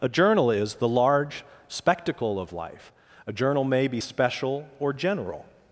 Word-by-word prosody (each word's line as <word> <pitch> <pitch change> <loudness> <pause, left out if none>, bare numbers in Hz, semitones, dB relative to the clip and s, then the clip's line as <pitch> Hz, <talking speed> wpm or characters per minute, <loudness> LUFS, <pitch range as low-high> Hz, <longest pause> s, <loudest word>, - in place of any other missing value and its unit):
A 130 - +1
journal 190 - +5
is 105 -1 0
the 120 - 0
large 140 +4 +2 0.2
spectacle 160 - -1
of 90 -2 -9
life. 85 -1 -12 0.4
A 105 - -7
journal 135 +5 +1
may 135 0 +2
be 120 -4 -5
special 130 +3 -2
or 140 -1 -1
general. 180 +9 -4
130 Hz, 155 wpm, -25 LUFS, 120-145 Hz, 0.4 s, journal